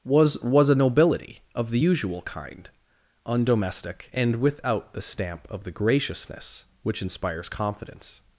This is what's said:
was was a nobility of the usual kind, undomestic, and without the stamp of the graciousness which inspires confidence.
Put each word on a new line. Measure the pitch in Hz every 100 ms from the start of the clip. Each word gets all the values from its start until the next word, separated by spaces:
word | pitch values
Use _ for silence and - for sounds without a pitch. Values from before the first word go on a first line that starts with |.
was | 127 147 156 -
was | 120 139 143
a |
nobility | 135 135 120 165 - - - _
of | - 113
the | 117
usual | 170 175 98 90
kind, | - - 71 - 90 _ _ _ _ _ -
undomestic, | 120 120 113 95 - 87 - -
and | - 120 117
without | 139 143 127 107 -
the | -
stamp | - - 90 85 -
of | 98
the | 98
graciousness | - 104 139 - 87 - - - - - _
which | - -
inspires | 92 - 92 82 -
confidence. | - 104 101 92 85 - - _